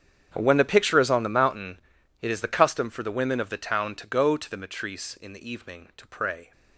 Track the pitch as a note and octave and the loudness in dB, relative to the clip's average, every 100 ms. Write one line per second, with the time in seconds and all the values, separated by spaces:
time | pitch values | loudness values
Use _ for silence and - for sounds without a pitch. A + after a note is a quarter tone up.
0 | _ _ _ - A#2 C#3+ C3+ G3+ - D#3 | _ _ _ 0 4 4 6 4 4 4
1 | C3 B2 A2 A#2 C3 G#2 F#2+ F#2 _ _ | 4 2 2 2 2 0 -12 -14 _ _
2 | _ _ A2+ A2 A#2 - D#3+ - A#2+ - | _ _ -6 -4 -4 4 4 4 -6 -4
3 | G#2+ A2 C3 B2+ G#2 G#2+ - G#2+ G#2 G#2 | -6 -2 0 -2 -4 -8 -4 -2 -2 -8
4 | G#2+ B2 C#3+ D3+ - G#2 F#2 - G#2 F#2+ | -4 2 2 0 -6 -10 -10 -10 -10 -10
5 | - - G2+ G2 A#2 A#2+ - F2 D#2+ - | -12 -14 -16 -14 -12 -12 -12 -18 -20 -20
6 | - - G#2 E2+ E2+ _ _ | -20 -6 -4 -4 -14 _ _